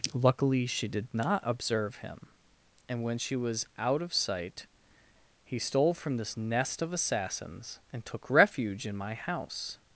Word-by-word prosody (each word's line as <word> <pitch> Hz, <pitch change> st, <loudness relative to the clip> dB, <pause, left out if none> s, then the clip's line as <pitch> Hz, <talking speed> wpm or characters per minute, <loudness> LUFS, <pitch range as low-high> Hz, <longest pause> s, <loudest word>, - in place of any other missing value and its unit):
Luckily 130 Hz, 0 st, +4 dB
she 120 Hz, -2 st, -1 dB
did 105 Hz, +1 st, -4 dB
not 190 Hz, -, +1 dB
observe 115 Hz, -3 st, -1 dB
him, -, -, -13 dB, 0.6 s
and 120 Hz, -2 st, -3 dB
when 115 Hz, 0 st, -2 dB
she 130 Hz, +2 st, -2 dB
was 115 Hz, -3 st, -1 dB
out 130 Hz, +7 st, +1 dB
of 175 Hz, 0 st, -7 dB
sight -, -, -1 dB, 0.8 s
he 125 Hz, -, -5 dB
stole 140 Hz, +8 st, +4 dB
from 150 Hz, -6 st, -4 dB
this 110 Hz, -1 st, -5 dB
nest 115 Hz, +6 st, -1 dB
of 165 Hz, +1 st, -2 dB
assassins 175 Hz, -, -2 dB
and 120 Hz, -2 st, -9 dB
took -, -, -10 dB
refuge 125 Hz, -, +6 dB
in 105 Hz, -2 st, -5 dB
my 100 Hz, +2 st, -6 dB
house. 115 Hz, -, -5 dB
120 Hz, 155 wpm, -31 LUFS, 110-135 Hz, 0.8 s, refuge